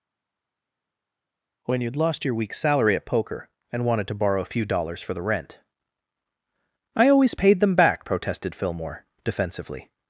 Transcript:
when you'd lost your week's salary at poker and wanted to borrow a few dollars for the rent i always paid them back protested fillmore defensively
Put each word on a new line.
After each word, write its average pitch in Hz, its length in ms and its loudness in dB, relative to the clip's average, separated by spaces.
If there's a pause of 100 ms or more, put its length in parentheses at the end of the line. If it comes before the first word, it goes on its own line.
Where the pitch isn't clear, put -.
(1600)
when 127 160 -2
you'd 120 140 -4
lost 160 300 -2
your 127 100 0
week's 110 240 -4
salary 127 380 2
at - 100 -6
poker - 420 -2 (220)
and 120 140 -4
wanted 110 220 0
to 110 80 -6
borrow 101 260 0
a - 120 -8
few 117 120 -2
dollars 87 360 -4
for - 140 -8
the 87 80 -6
rent 92 360 -4 (1400)
i 240 120 6
always 269 260 6
paid 196 280 4
them 196 140 2
back 156 280 4
protested 92 520 -4
fillmore 85 500 -6 (200)
defensively 87 680 -6 (180)